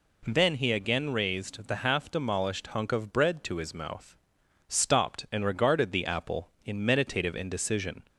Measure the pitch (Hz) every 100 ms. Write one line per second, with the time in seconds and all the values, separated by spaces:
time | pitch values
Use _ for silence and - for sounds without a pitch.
0 | _ _ - 117 180 139 127 107 98 123
1 | 147 117 98 92 95 - 104 98 127 143
2 | - 170 123 101 95 92 - 113 107 117
3 | 107 120 156 165 - 175 160 - 160 -
4 | - - _ _ _ _ _ - - 135
5 | 92 - - 107 101 92 127 156 107 92
6 | 82 85 - 80 - _ - 101 104 135
7 | 135 98 87 85 92 92 - 107 92 90
8 | _